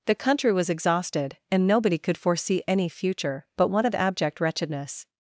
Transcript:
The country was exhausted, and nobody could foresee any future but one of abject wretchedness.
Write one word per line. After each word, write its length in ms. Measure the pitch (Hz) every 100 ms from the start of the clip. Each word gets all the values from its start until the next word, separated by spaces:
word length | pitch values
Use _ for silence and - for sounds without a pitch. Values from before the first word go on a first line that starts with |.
| -
The 80 |
country 360 | 214 262 285 247
was 180 | 185 175
exhausted, 680 | 165 175 170 175 160 143 - _
and 160 | 190 185
nobody 300 | 220 214 165
could 200 | - 175
foresee 460 | 180 175 - 185 -
any 220 | 190 175
future 560 | - 185 190 143 135 _
but 140 | - 180
one 160 | 196
of 80 | 240
abject 480 | - 190 185 151 -
wretchedness. 640 | 160 - 151 143 156 - - _